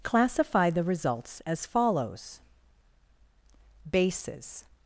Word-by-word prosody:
Classify 240 - +3
the 175 +1 0
results 155 -10 -3
as 165 0 -4
follows: 140 - -1 1.5
Bases. 185 - -2
180 Hz, 75 wpm, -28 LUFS, 140-230 Hz, 1.5 s, Classify